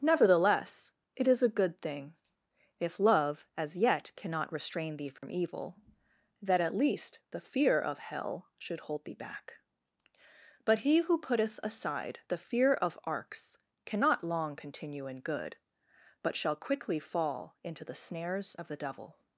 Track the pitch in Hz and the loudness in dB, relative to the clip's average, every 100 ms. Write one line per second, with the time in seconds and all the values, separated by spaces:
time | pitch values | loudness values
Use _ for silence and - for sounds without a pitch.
0 | 294 320 202 175 190 190 - - - _ | 4 6 8 8 6 4 0 -8 -8 _
1 | _ - 262 247 240 226 185 165 165 143 | _ 0 4 4 4 2 0 0 -8 -8
2 | 139 - _ _ _ _ _ _ 170 - | -12 -18 _ _ _ _ _ _ -6 2
3 | 208 185 147 151 - - 151 175 233 160 | 6 6 4 -2 -10 -6 -4 2 2 2
4 | - - - 160 - 156 - 170 160 151 | -2 -10 -6 -4 -4 -4 -4 -4 -4 -6
5 | 143 - - 180 170 - - 180 - _ | -8 -10 -6 -4 -4 -4 -10 -12 -20 _
6 | _ _ _ _ 196 180 165 196 285 196 | _ _ _ _ 2 2 4 2 2 2
7 | - - _ - - 262 285 156 - 143 | -6 -14 _ -12 -4 2 4 4 2 -4
8 | - 147 - 165 - _ - 165 - 151 | -6 -6 -4 -6 -10 _ -8 -8 -6 -8
9 | - 147 - - - - _ _ _ _ | -8 -12 -12 -12 -14 -20 _ _ _ _
10 | _ _ - - - _ - 220 262 320 | _ _ -20 -20 -20 _ 2 4 6 4
11 | 339 339 - 226 220 - - - - 143 | 4 0 2 0 0 -2 -8 -4 -4 -4
12 | 82 - _ 175 - 240 262 277 175 - | -6 -10 _ -6 -2 2 4 4 0 -4
13 | - 139 - - - - _ _ - 208 | -6 -6 -6 -10 -10 -12 _ _ -6 0
14 | 285 - 170 165 156 143 147 - 151 143 | 2 2 0 -2 -4 -6 -12 -10 -10 -8
15 | 135 131 147 143 78 - _ _ _ _ | -8 -8 -4 -4 -4 -12 _ _ _ _
16 | - _ 160 - 160 151 - 277 - 156 | -20 _ -4 -2 -2 -2 -2 -2 0 -4
17 | - 170 156 123 160 _ 170 160 156 - | -2 -2 0 -2 -10 _ -10 -10 -10 -10
18 | - 170 170 190 190 - 165 147 143 131 | -8 -6 -4 -4 -6 -8 -10 -6 -6 -8
19 | 107 _ _ | -14 _ _